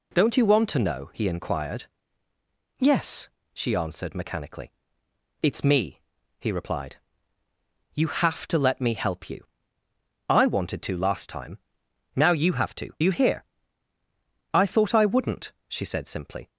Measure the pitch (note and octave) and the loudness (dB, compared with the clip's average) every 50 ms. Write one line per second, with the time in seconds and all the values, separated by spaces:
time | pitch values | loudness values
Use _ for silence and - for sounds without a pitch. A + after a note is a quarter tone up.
0 | _ _ - E3+ G3+ A#3 A3 C4 A#3 G3 G#3 A3 A3+ - - C#3+ G#2+ F2 C#2 C2 | _ _ 0 2 2 4 4 2 4 6 6 4 4 2 0 0 0 0 0 -4
1 | C#2 - - - A2 F#2+ E2+ F2 - - F2 D#2 D2+ C#2+ F2+ A#2+ - _ _ _ | -8 -12 -4 -2 0 0 0 -2 -2 -2 -2 -2 -2 -4 -6 -8 -10 _ _ _
2 | _ _ _ _ _ _ _ _ _ _ _ _ _ _ _ _ B3+ C#4+ C#4 F3 | _ _ _ _ _ _ _ _ _ _ _ _ _ _ _ _ 2 4 4 2
3 | - - - - - - _ _ _ _ _ - - B2+ G#2+ F#2 E2 D#2+ D#2 - | 0 -2 -4 -4 -6 -8 _ _ _ _ _ -4 -2 0 0 0 0 -2 -4 -6
4 | F#2 E2 - F2+ F2 - - E2 D2 C#2 - - B1 - _ _ _ _ _ _ | -8 -6 -6 -6 -6 -4 -6 -6 -6 -8 -10 -12 -14 -14 _ _ _ _ _ _
5 | _ _ _ _ _ _ _ _ - D3+ - - - C#3 C#3+ C3+ F#2+ C#2 - _ | _ _ _ _ _ _ _ _ 0 0 0 2 2 4 4 2 0 -4 -10 _
6 | _ _ _ _ _ _ _ _ - A2+ F#2+ F2 - - F2 C#2+ C#2 C2+ - _ | _ _ _ _ _ _ _ _ -4 -2 -2 -2 -2 -4 -4 -4 -4 -10 -14 _
7 | _ _ _ _ _ _ _ _ _ _ _ _ _ _ _ _ _ _ _ C#3+ | _ _ _ _ _ _ _ _ _ _ _ _ _ _ _ _ _ _ _ -2
8 | D#3+ D3 - - - E3 D#3+ - - - - D#3 C3+ C3 C3 _ B2+ A#2+ A2+ - | -2 -2 0 0 0 0 -2 -4 -4 0 0 2 2 2 0 _ -2 -2 -2 0
9 | - G#2 F2+ - - - - - - _ _ _ _ _ _ _ _ _ _ _ | -2 -4 -4 -4 -8 -12 -12 -12 -12 _ _ _ _ _ _ _ _ _ _ _
10 | _ _ _ _ _ - C3+ F#3 C4 C4 C3+ G2+ F2+ - - E2+ - - F#2+ F2 | _ _ _ _ _ 2 4 4 4 4 2 0 0 0 -4 -6 -4 -4 -2 0
11 | F2+ G2 G2 - - - - D2 B1+ C2 F#2+ - _ _ _ _ _ _ _ _ | 0 0 0 -2 -6 -8 -8 -10 -10 -10 -14 -16 _ _ _ _ _ _ _ _
12 | _ _ _ C3 D3 F3 F3 D3 D3 F3+ D3 B2 B2+ - - - - - - _ | _ _ _ 2 2 2 2 2 2 0 2 0 -2 -4 -4 -10 -10 -10 -4 _
13 | D#3 F#3 F3 - C#4 G3 - - _ _ _ _ _ _ _ _ _ _ _ _ | 0 0 2 2 2 2 0 -2 _ _ _ _ _ _ _ _ _ _ _ _
14 | _ _ _ _ _ _ _ _ _ _ - E3+ G3+ F#3+ - A3 G#3+ G3+ - A3 | _ _ _ _ _ _ _ _ _ _ 0 0 0 2 2 2 2 4 4 4
15 | G#3+ G3+ G3+ B3+ B3+ - F2 - - - _ _ _ _ - - G2+ - - E2 | 4 4 2 0 0 0 -4 -4 -8 -12 _ _ _ _ -6 -6 -4 -4 -4 -4
16 | C#2+ - - D#2+ D2 - - B1+ - _ _ | -4 -4 -6 -6 -8 -8 -10 -12 -12 _ _